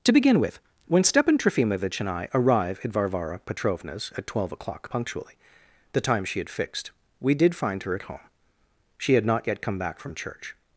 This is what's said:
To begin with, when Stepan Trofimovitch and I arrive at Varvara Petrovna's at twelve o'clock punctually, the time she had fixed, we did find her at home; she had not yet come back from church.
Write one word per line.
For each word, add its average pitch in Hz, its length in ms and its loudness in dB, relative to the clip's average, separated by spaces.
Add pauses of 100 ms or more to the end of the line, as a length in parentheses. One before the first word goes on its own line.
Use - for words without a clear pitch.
To 247 60 6
begin 254 280 6
with, 101 200 0 (280)
when 180 160 4
Stepan 294 340 4
Trofimovitch 101 600 0
and 101 100 -2
I 87 240 -6
arrive 113 500 2
at 117 80 -4
Varvara 92 480 -2
Petrovna's 90 760 -4
at - 80 -8
twelve 98 260 -4
o'clock - 380 -10
punctually, - 460 -6 (580)
the - 80 0
time 113 240 0
she - 160 -6
had 85 100 -8
fixed, - 420 -8 (280)
we 131 140 0
did 165 200 2
find 95 300 -4
her 92 120 -4
at 101 80 -10
home; - 160 -12 (800)
she - 160 0
had 113 120 4
not 113 240 0
yet 101 140 -4
come 98 160 -4
back 87 200 -6
from - 160 -12
church. - 400 -12 (240)